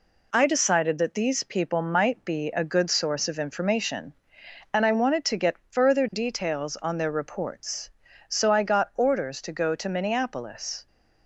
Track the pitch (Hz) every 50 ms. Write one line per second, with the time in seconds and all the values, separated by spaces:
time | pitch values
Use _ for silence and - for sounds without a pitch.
0 | _ _ _ _ _ _ - 226 269 294 311 269 - - 185 170 160 160 160 151
1 | 170 - _ 208 220 254 269 - - _ - 196 175 - 170 165 165 165 170 175
2 | 196 240 240 _ _ - 165 151 151 151 - 175 165 151 - 180 180 175 - -
3 | - 151 147 143 - - 156 156 147 147 - - 175 196 220 233 - - 135 101
4 | 78 92 - _ _ _ _ - - - - - - _ - 214 220 220 220 226
5 | 233 262 302 330 - 294 240 175 - 170 - _ _ _ - 247 254 269 277 277
6 | 269 240 - 196 233 240 233 - 196 165 156 143 143 151 - - - 165 170 165
7 | 160 156 151 151 143 - - - 170 127 - _ - - - - - - _ _
8 | _ - - - - _ - - - 214 208 214 208 208 208 202 190 - _ -
9 | 240 269 277 214 147 131 139 - - - 160 - 165 160 160 160 - 190 185 180
10 | 185 208 226 247 262 247 - 131 120 107 92 - - - - - - _ _ _
11 | _ _ _ _ _